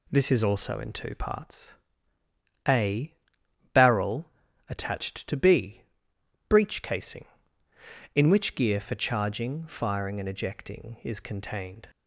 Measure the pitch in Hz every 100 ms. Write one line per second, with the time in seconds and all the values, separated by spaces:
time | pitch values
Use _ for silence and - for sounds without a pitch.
0 | _ 139 135 123 107 101 - 110 110 -
1 | - - - - - - - - _ _
2 | _ _ _ _ _ _ - 127 104 104
3 | 147 _ _ _ _ _ _ 135 127 107
4 | 95 123 170 _ _ _ - - - 101
5 | - - - 139 185 160 92 - _ _
6 | _ _ _ _ _ 214 208 - - -
7 | - - - _ _ _ _ _ - -
8 | - - 147 208 - - 117 101 - 120
9 | - 113 104 101 120 151 160 - 110 101
10 | 98 101 95 95 95 - - - 110 117
11 | 131 110 - 101 - 104 92 101 - _